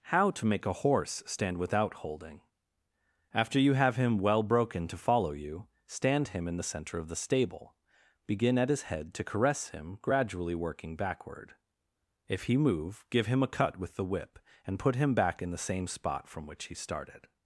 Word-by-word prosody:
HOW 190 Hz, +4 st, +5 dB
TO 115 Hz, -, -6 dB
MAKE 105 Hz, -3 st, +2 dB
A -, -, 0 dB
HORSE -, -, +1 dB
STAND 90 Hz, -1 st, -2 dB
WITHOUT 105 Hz, +4 st, +1 dB
HOLDING. 75 Hz, 0 st, -11 dB, 0.9 s
After 115 Hz, +4 st, +2 dB
you 140 Hz, +1 st, +7 dB
have 130 Hz, -2 st, +5 dB
him 120 Hz, -3 st, +3 dB
well 105 Hz, +2 st, +4 dB
broken 105 Hz, -6 st, +1 dB
to 90 Hz, -, -8 dB
follow 120 Hz, -1 st, +3 dB
you, 75 Hz, +7 st, -10 dB, 0.2 s
stand 140 Hz, +1 st, +1 dB
him 85 Hz, -3 st, -5 dB
in 85 Hz, -, -4 dB
the 85 Hz, -, -4 dB
center 75 Hz, +2 st, -5 dB
of 80 Hz, -1 st, -6 dB
the 85 Hz, -, -8 dB
stable 130 Hz, +4 st, -1 dB, 0.5 s
begin 120 Hz, +5 st, +3 dB
at 125 Hz, +2 st, +3 dB
his 145 Hz, -2 st, +2 dB
head 80 Hz, 0 st, -7 dB
to -, -, -5 dB
caress -, -, +1 dB
him, 85 Hz, +6 st, -12 dB
gradually 95 Hz, -11 st, 0 dB
working 80 Hz, -1 st, -6 dB
backward. -, -, -7 dB, 0.7 s
If 95 Hz, 0 st, -3 dB
he 120 Hz, -, +2 dB
move, 110 Hz, -, +1 dB
give 120 Hz, -2 st, +3 dB
him 130 Hz, +4 st, +3 dB
a -, -, +2 dB
cut -, -, 0 dB
with -, -, -9 dB
the 95 Hz, -, -2 dB
whip 95 Hz, +1 st, -5 dB, 0.3 s
and 95 Hz, 0 st, -5 dB
put 135 Hz, +2 st, +2 dB
him 140 Hz, 0 st, +3 dB
back -, -, +2 dB
in 90 Hz, -, -4 dB
the 85 Hz, -, -6 dB
same 95 Hz, -1 st, -3 dB
spot -, -, -5 dB
from 80 Hz, -, -11 dB
which 75 Hz, -, -10 dB
he -, -, -13 dB
started. -, -, -8 dB
105 Hz, 195 wpm, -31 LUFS, 85-125 Hz, 0.9 s, you